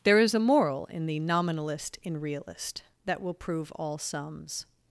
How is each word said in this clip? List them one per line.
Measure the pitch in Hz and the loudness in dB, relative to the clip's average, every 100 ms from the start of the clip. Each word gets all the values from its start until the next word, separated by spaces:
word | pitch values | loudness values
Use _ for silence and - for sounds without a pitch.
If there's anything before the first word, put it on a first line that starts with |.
There | 208 208 | 8 6
is | 226 | 6
a | 220 | 4
moral | 233 294 165 135 - | 6 6 4 0 -6
in | 175 | -6
the | 160 151 | -4 -2
"Nominalist | 160 170 175 160 151 151 - - | 2 2 2 -2 -4 -6 -8 -10
in | 185 156 | -8 -6
Realist" | 151 143 - - - - _ _ | -4 -6 -8 -10 -10 -10 _ _
that | - 175 | -6 -4
will | 185 | -6
prove | 175 - 165 151 | -8 -4 -4 -6
all | - 160 151 | -8 -6 -6
sums. | - 147 147 151 156 - - _ _ | -6 -6 -8 -12 -12 -12 -12 _ _